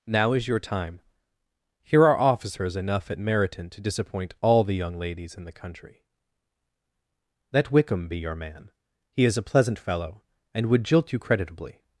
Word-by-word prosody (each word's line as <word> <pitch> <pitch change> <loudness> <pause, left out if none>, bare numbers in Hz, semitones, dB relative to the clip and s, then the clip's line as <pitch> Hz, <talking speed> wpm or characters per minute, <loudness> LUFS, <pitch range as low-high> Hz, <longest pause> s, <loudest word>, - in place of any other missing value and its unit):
Now 110 +1 +2
is 125 -2 -1
your 115 -3 0
time. 90 -4 -7 0.8
Here 155 - +6
are 155 -2 +7
officers 100 -8 0
enough 95 -1 -4
at - - -6
Meryton 100 -4 -2
to 90 - -18
disappoint 95 -3 -5
all 115 0 +6
the 100 -2 -3
young 85 -2 -6
ladies 85 0 -9
in 90 - -15
the 85 - -15
country. 90 0 -17 1.5
Let 140 -1 +2
Wickham 115 - +2
be 85 +1 -7
your 80 -1 -7
man. 80 -1 -14 0.4
He 130 - +3
is 115 -4 +2
a 115 - -2
pleasant 120 0 +2
fellow, 90 +3 -7 0.3
and 115 0 -2
would 120 0 +3
jilt 160 +6 +2
you 125 - -1
creditably." 85 -5 -4
100 Hz, 170 wpm, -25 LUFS, 85-115 Hz, 1.5 s, are